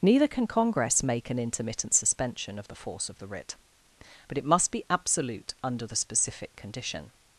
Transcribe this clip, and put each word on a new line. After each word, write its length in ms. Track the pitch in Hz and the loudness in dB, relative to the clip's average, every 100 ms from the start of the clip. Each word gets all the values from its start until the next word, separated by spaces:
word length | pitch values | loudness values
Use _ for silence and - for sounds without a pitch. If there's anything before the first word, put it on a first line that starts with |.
Neither 260 | 180 262 294 | 8 8 6
can 200 | - 226 | 2 0
Congress 560 | - 233 208 117 - | 2 2 2 2 2
make 260 | 135 120 - | 2 -2 -2
an 80 | 123 | -2
intermittent 560 | 117 - 113 113 107 | -2 -4 -4 -6 0
suspension 640 | - 107 - 127 113 - 101 | 2 4 2 -2 -4 -10 -10
of 100 | - | -12
the 80 | |
force 320 | - - 87 - | -12 -10 -8 -8
of 120 | 95 | -8
the 80 | 98 | -10
writ; 280 | 95 - - _ _ _ _ - - - | -10 -10 -14 _ _ _ _ -20 -20 -6
but 100 | 139 | -4
it 80 | 135 | 4
must 260 | 175 - | 4 4
be 140 | 233 - | -2 0
absolute 640 | 180 - - 131 101 - - | -2 2 0 0 -4 -10 -6
under 240 | 131 120 113 | -4 -4 -4
the 100 | 110 | -4
specific 600 | - 113 - - - - | 0 0 0 -4 -14 -12
condition. 560 | 101 123 - 78 73 _ _ | -12 -8 -8 -8 -12 _ _